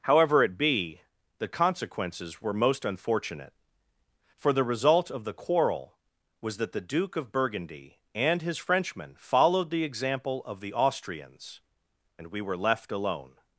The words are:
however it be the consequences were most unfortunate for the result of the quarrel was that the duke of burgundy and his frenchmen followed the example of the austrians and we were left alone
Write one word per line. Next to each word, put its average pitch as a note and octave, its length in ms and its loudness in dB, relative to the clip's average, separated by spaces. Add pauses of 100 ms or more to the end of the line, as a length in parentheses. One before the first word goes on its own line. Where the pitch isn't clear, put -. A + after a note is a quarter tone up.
however D3 400 6
it F#2 140 0
be G#2 440 0 (360)
the A2 100 -4
consequences F#2+ 920 -2
were G#2+ 120 -2
most B2 320 2
unfortunate F#2+ 680 -4 (840)
for C#3 180 2
the C3+ 100 2
result B2+ 460 4
of A#2 140 -8
the G#2 100 -6
quarrel A2+ 640 0 (460)
was G#2+ 160 -6
that A2+ 140 -2
the G#2 100 -4
duke D#3 340 -4
of C3 160 -6
burgundy F2 680 -4 (180)
and D#3+ 260 0
his E3 160 -6
frenchmen F3 600 -4
followed E3 520 4
the E3 140 -2
example C3 600 -4
of G2+ 160 -10
the G2+ 120 -8
austrians E2 880 -4 (580)
and E2 100 -16
we G2+ 120 -8
were G2 180 -4
left A2 340 0
alone E2+ 480 -6 (200)